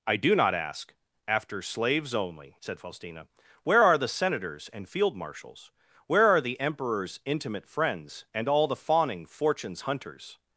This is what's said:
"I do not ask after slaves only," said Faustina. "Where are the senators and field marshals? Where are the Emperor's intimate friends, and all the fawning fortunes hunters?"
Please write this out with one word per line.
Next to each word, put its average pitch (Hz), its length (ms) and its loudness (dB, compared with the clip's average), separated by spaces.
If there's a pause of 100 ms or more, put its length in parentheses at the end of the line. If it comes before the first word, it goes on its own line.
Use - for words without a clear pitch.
"I 110 100 2
do 165 180 4
not 113 200 4
ask 78 380 -6 (340)
after 107 340 -2
slaves 127 520 -2
only," 85 460 -4
said 95 200 -8
Faustina. 85 480 -14 (360)
"Where 214 200 6
are 175 160 8
the 131 100 0
senators 95 640 -4
and 101 180 -12
field 190 280 -2
marshals? 73 560 -14 (340)
Where 202 200 6
are 190 140 6
the 123 200 -4
Emperor's 127 640 -2
intimate 131 400 -4
friends, 101 580 -4 (100)
and 113 140 -2
all 151 180 4
the 135 100 -2
fawning 135 500 0
fortunes 143 560 -2
hunters?" - 580 -8 (180)